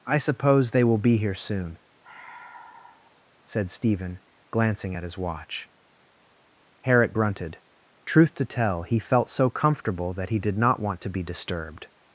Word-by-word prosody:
"I 150 - +2
suppose 140 -3 +3
they 125 -1 +4
will 115 -1 +4
be 115 +2 +4
here 105 -3 -2
soon," 95 -4 -6 1.7
said 105 -4 -3
Stephen 95 -3 -2 0.3
glancing 110 -4 0
at 90 0 -8
his 85 0 -9
watch. 85 -4 -7 1.1
Herrick 120 -2 +4
grunted. 100 -7 -3 0.5
Truth 160 0 +6
to 135 - -1
tell 105 -8 -1
he 115 +5 0
felt 120 +3 +2
so 130 -2 +2
comfortable 95 -12 -1
that 95 0 -7
he 110 - 0
did 105 -1 -2
not 120 +2 +3
want 100 -4 -4
to 100 - -6
be 95 -1 -5
disturbed. 85 -2 -7
105 Hz, 150 wpm, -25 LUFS, 90-120 Hz, 1.7 s, Truth